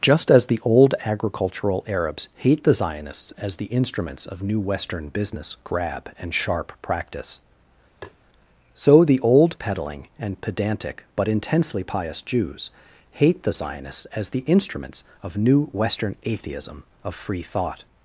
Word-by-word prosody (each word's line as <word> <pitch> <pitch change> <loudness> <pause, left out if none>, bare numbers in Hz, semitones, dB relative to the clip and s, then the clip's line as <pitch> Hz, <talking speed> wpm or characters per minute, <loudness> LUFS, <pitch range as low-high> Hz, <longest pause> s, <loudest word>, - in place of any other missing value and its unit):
Just 145 +4 +6
as 125 -1 +9
the 115 -3 0
old 130 +3 +7
agricultural 100 -3 -3
Arabs - - -2
hate 145 +4 +2
the 150 - +6
Zionists 75 - -3
as 100 -2 -2
the 105 - -7
instruments 120 -7 -1
of 90 - -13
new 105 +2 -2
Western 95 -6 -3
business 105 +4 -2
grab - - -5
and 85 -1 -10
sharp - - -2
practice; - - -4 1.3
so 150 - +8
the 135 -4 +5
old 140 +8 +5
peddling 75 -9 -7
and 95 -2 -7
pedantic 105 0 -4
but 100 +1 0
intensely 110 - 0
pious - - -4
Jews - - -2 0.4
hate - - +2
the - - 0
Zionists 70 -1 -3
as 105 -4 +1
the 130 +6 -5
instruments 130 - +1 0.2
of 105 - -10
new 135 +7 +4
Western 110 0 0
atheism 110 -3 -7 0.2
of - - -8
free 95 -4 -7
thought. 80 - -5
105 Hz, 145 wpm, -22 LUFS, 95-130 Hz, 1.3 s, as